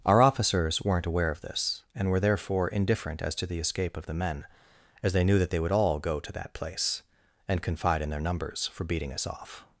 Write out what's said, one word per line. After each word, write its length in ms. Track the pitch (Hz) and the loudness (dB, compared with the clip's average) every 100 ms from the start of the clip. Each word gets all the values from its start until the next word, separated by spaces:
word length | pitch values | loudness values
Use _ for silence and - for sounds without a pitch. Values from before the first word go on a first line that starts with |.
Our 160 | 92 104 | 6 8
officers 600 | 131 - 104 92 80 - | 8 6 0 2 0 0
weren't 240 | 101 90 | 0 0
aware 240 | 87 85 82 | 2 0 0
of 120 | 73 | -2
this, 420 | - - - - _ | -6 -4 -4 -6 _
and 140 | - 95 | -2 0
were 100 | 92 | 2
therefore 480 | 104 101 - 95 90 | 2 0 0 0 0
indifferent 540 | 101 95 90 82 78 | 0 2 0 -2 -4
as 140 | 82 | -4
to 100 | - | -4
the 140 | 90 85 | -4 -4
escape 360 | 82 - 90 - | -4 -2 -4 -4
of 100 | - | -6
the 60 | |
men, 320 | 80 90 73 - - _ _ _ - | -4 -2 -4 -10 -20 _ _ _ -4
as 100 | 101 | 0
they 100 | 90 | 4
knew 140 | 90 101 | 6 6
that 140 | 87 | 4
they 80 | 85 | 0
would 120 | 82 | 0
all 280 | 101 98 76 | 2 2 2
go 200 | 85 76 | -2 -4
to 120 | - | -6
that 220 | 85 85 | -10 -10
place, 500 | - 80 90 - - _ _ _ _ - | -8 -8 -4 -4 -6 _ _ _ _ -4
and 140 | 92 | -2
confide 400 | - 80 90 80 | 0 0 0 0
in 80 | 76 | 0
their 100 | 76 | -2
numbers 500 | 80 87 73 - - | -2 -2 -4 -6 -8
for 100 | - | -6
beating 300 | 82 82 69 | -4 -4 -4
us 140 | - - | -6 -8
off. 360 | - - - - _ | -8 -12 -18 -20 _